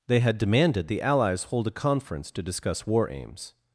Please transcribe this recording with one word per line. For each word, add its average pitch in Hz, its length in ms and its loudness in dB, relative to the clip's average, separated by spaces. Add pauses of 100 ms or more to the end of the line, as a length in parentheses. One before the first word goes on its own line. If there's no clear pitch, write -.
They 120 120 4
had 117 180 2
demanded 107 520 2
the 98 140 -2
Allies 117 440 2
hold 117 220 -2
a 110 40 -2
conference 127 600 -4
to - 100 -6
discuss 87 460 -4
war 110 220 2
aims. 67 480 -12 (180)